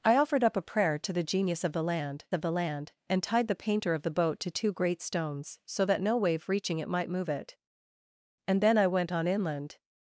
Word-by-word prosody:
"I 225 Hz, +3 st, +7 dB
offered 285 Hz, -2 st, +3 dB
up 225 Hz, -2 st, +4 dB
a -, -, +1 dB
prayer 170 Hz, -4 st, +1 dB
to 185 Hz, +5 st, -4 dB
the 175 Hz, -1 st, 0 dB
genius 175 Hz, +1 st, 0 dB
of 175 Hz, -4 st, 0 dB
the 165 Hz, -, -1 dB
land 150 Hz, -4 st, -3 dB
of 180 Hz, -4 st, 0 dB
the 170 Hz, -, -1 dB
land, 160 Hz, -4 st, -3 dB
and 185 Hz, 0 st, +1 dB
tied 235 Hz, +1 st, +2 dB
the 205 Hz, -, 0 dB
painter 210 Hz, -3 st, 0 dB
of 160 Hz, -, -2 dB
the 165 Hz, -, -2 dB
boat 160 Hz, -1 st, +1 dB
to 180 Hz, -, -3 dB
two 210 Hz, +4 st, 0 dB
great 175 Hz, -1 st, -1 dB
stones, 150 Hz, -4 st, -4 dB
so 195 Hz, -, 0 dB
that 195 Hz, -1 st, +2 dB
no 215 Hz, +5 st, +2 dB
wave 170 Hz, -6 st, 0 dB
reaching 190 Hz, -4 st, 0 dB
it 155 Hz, -, -6 dB
might 180 Hz, -1 st, -1 dB
move 180 Hz, -1 st, -3 dB
it, 145 Hz, -2 st, -5 dB, 0.9 s
and 195 Hz, 0 st, +3 dB
then 220 Hz, +1 st, +6 dB
I 200 Hz, -3 st, +6 dB
went 180 Hz, -1 st, 0 dB
on 170 Hz, -1 st, 0 dB
inland. 155 Hz, -7 st, -2 dB
180 Hz, 240 wpm, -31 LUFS, 160-200 Hz, 0.9 s, I